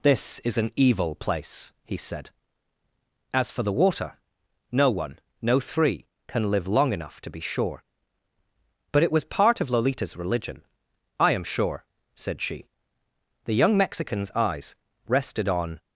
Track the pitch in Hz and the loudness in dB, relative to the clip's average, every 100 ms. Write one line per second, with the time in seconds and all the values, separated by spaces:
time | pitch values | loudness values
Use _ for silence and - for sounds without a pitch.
0 | 147 131 - - 123 113 110 - 131 95 | 4 2 0 -2 -2 0 -2 4 4 4
1 | 85 76 - 82 - - - _ _ 92 | 0 -2 -2 -2 -4 -10 -10 _ _ -6
2 | - 76 - _ _ _ _ _ _ _ | -4 -6 -10 _ _ _ _ _ _ _
3 | _ _ _ 131 127 - 104 101 190 - | _ _ _ -2 -2 -2 -2 2 2 2
4 | 76 - _ _ _ _ _ 123 139 95 | -8 -10 _ _ _ _ _ 2 2 2
5 | 76 - _ _ 113 131 - - 151 85 | -4 -10 _ _ 0 0 0 0 0 0
6 | _ _ - 123 104 101 87 113 143 92 | _ _ -6 -2 0 0 2 2 2 -2
7 | 76 - - 80 - - 101 71 _ _ | -6 -12 -12 -10 -6 -4 -4 -6 _ _
8 | _ _ _ _ _ _ _ _ _ 143 | _ _ _ _ _ _ _ _ _ 2
9 | 160 156 - - 208 233 135 120 120 131 | 4 2 0 2 4 4 0 2 2 -2
10 | 90 87 90 117 - 69 _ _ _ _ | -6 -4 -2 -2 -4 -14 _ _ _ _
11 | _ - 170 107 87 - 98 69 _ _ | _ -2 0 0 -2 -2 -2 -2 _ _
12 | _ - - 85 - 76 - _ _ _ | _ -8 -8 -4 -6 -8 -12 _ _ _
13 | _ _ _ _ - 110 175 202 190 - | _ _ _ _ -2 2 4 4 2 -2
14 | 113 101 98 117 107 76 - - _ _ | -4 -4 -2 -2 -2 -2 -8 -14 _ _
15 | - 131 - - 98 90 85 80 _ | -2 0 0 -4 0 0 -2 -8 _